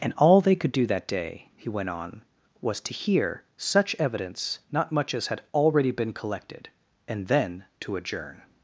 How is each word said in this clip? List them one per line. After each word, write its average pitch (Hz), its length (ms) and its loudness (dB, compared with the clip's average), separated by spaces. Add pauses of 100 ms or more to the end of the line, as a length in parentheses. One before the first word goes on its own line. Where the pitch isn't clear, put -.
And 127 160 -2
all 180 240 8
they 190 140 4
could 156 160 -2
do 127 160 2
that 98 200 -2
day, 85 480 -6
he - 140 -10
went 101 200 -4
on, 87 340 -10 (360)
was 110 220 -2
to - 120 -10
hear 110 500 0 (120)
such - 440 0
evidence 107 600 -4 (120)
not 151 200 -2
much 147 220 0
as 117 140 -4
had 107 140 -6 (120)
already 147 380 4
been 113 220 -4
collected, - 560 -8 (380)
and 101 200 -6
then 104 380 0 (140)
to 104 160 -6
adjourn. 80 460 -8 (220)